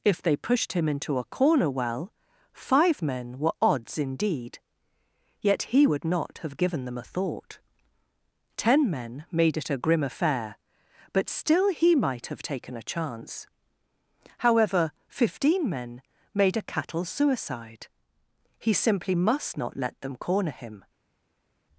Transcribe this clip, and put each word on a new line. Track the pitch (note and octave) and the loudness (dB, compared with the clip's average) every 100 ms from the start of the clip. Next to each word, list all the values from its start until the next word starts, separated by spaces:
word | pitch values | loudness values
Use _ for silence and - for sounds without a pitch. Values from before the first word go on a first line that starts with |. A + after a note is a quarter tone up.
If | G#3 F3+ | 0 0
they | F3 | 0
pushed | D3 - B3 - | 0 2 0 0
him | F3+ D#3 | 0 0
into | C#3 - C3+ | -2 -2 -4
a | |
corner | A#2+ - C#4 D#4+ D#3+ | -4 2 4 4 2
well, | C3 A#2+ A#2+ F#3 _ _ _ _ | 0 -2 -4 -8 _ _ _ _
five | - - C4+ F4+ - | -20 0 4 4 2
men | D3 B2+ A#2+ B2+ | -2 -4 -8 -2
were | D#3 - | -2 2
odds | A3+ C3+ - - | 2 2 -2 -4
indeed, | C#3 C3 G#3 C#3+ A#2+ - _ _ _ _ _ _ _ _ | -4 -2 -2 -2 -6 -14 _ _ _ _ _ _ _ _
yet | G3+ - | 0 0
he | - C4 | 2 4
would | C#4+ C#3+ | 4 2
not | D#3+ F3 - - | 0 -2 -4 -8
have | D3 C3+ | -10 -2
given | F3+ D#3+ | -2 -2
them | B2+ B2 | -4 -8
a | - | -6
thought; | F3+ F#3+ A#2 _ - _ _ _ _ _ _ _ _ _ - | -4 -4 -6 _ -20 _ _ _ _ _ _ _ _ _ -2
ten | A3 C#4+ B3+ | 4 4 4
men | C#3 A#2 B2+ - | 0 -6 -12 -4
made | E3+ E3 D#3 | 2 2 2
it | - | -4
a | C3+ | -2
grim | D3+ E3 | 2 2
affair, | C#3 - E3 C3 A2 G#2 _ _ _ _ - | 0 0 0 0 -4 -12 _ _ _ _ -2
but | F#3+ - | -2 -2
still | - - E4+ G4 | -6 0 2 2
he | E4+ E4+ D#4+ | 4 4 4
might | D#3 B2 - | 2 -2 -8
have | C#3 | -10
taken | - C3+ - A#2+ | -6 -6 -6 -10
a | |
chance; | A2 E3+ D#3 A#2 A2 - - _ _ _ _ _ _ _ - - | -6 -4 -4 -6 -10 -14 -16 _ _ _ _ _ _ _ -20 0
however, | A#3+ A3+ G#3+ F#3 D#3+ _ _ | 2 4 4 2 0 _ _
fifteen | - A3 - C#4 F#4 C4+ | 0 0 2 2 2 0
men | C3+ A#2+ A#2+ _ _ _ | -2 -6 -12 _ _ _
made | G3 F#3+ G#3 | 2 2 2
a | |
cattle | - - - E3 | -4 -6 -4 -4
suicide | F3+ - C#4+ B3+ - A#2+ A2+ A2+ - _ _ _ _ _ _ _ | -4 0 2 2 -4 -8 -8 -16 -20 _ _ _ _ _ _ _
he | A3+ | -2
simply | G3+ A#3+ G3+ - F3 | 2 2 0 0 2
must | F#3 C#4+ - D3 | 2 0 -4 -6
not | B2 - | -6 -4
let | B2+ _ | -6 _
them | C3+ C3 | -10 -8
corner | - F#3+ F3+ | -2 -2 -2
him. | - A#2 G#2 _ _ _ _ _ _ _ _ _ | -6 -12 -14 _ _ _ _ _ _ _ _ _